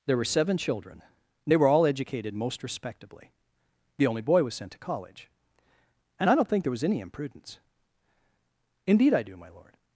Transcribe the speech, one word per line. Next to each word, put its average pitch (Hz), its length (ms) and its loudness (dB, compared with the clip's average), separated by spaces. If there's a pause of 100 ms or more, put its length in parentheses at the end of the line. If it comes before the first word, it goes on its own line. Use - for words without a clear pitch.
There 131 120 0
were 117 80 -2
seven 170 320 0
children; - 440 -6 (440)
and 147 80 2
they 160 60 6
were 147 120 6
all 156 180 6
educated 131 480 -4
most 113 280 -6
respectably. - 680 -14 (680)
The 139 80 4
only 113 160 -2
boy 160 200 2
was 120 120 -4
sent 98 180 -12
to - 60 -20
college; 98 520 -10 (880)
and 185 100 2
I 220 60 6
don't 285 140 2
think 202 160 -2
there 135 60 0
was 123 140 -4
any 170 160 0
imprudence - 580 -14 (1300)
indeed 233 280 4
I 131 80 0
do, 98 140 -12
my 85 120 -18
lord. - 280 -20 (180)